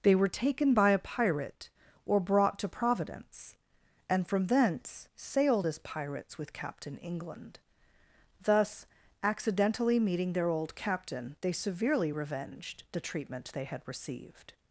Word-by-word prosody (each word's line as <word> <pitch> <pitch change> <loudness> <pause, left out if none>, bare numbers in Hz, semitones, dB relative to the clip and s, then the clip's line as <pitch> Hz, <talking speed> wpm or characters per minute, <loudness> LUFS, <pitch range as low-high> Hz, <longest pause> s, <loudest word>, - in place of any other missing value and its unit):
They 195 -2 +9
were 195 +1 +5
taken 270 +7 +2
by 205 -3 +7
a 195 - +5
pirate, 180 - -2 0.4
or 205 - +4
brought 200 +1 +4
to 200 - -2
Providence, 240 +6 -3 0.5
and 185 -1 +2
from 190 -2 +1
thence 245 -6 +2
sailed 265 -10 +2
as 160 -1 -2
pirates 145 -2 -8
with 150 -2 -9
Captain 145 - -9
England. 170 -1 -10 0.8
Thus 210 0 +3 0.4
accidentally 215 +3 +2
meeting 180 -4 +1
their 175 -1 +1
old 160 -1 -2
captain, 180 -10 -4
they 185 - 0
severely 195 - 0
revenged 150 -2 -7
the 175 - -4
treatment 135 -7 -7
they 135 -2 -5
had 135 - -8
received. - - -10
190 Hz, 135 wpm, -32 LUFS, 160-215 Hz, 0.8 s, They